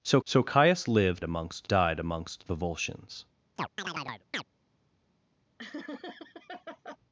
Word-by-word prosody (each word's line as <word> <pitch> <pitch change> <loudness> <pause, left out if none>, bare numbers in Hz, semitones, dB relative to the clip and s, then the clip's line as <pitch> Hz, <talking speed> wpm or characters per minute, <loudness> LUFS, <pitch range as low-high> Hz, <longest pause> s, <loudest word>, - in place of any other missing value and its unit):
So 140 - +5
so 130 - +4
Caius 170 +6 +5
lived 95 -7 +2
amongst 85 +3 -6
died 90 -5 +3
amongst 85 0 -7
the 90 - -3
Volscians. 85 -1 -6
90 Hz, 75 wpm, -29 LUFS, 85-120 Hz, -, So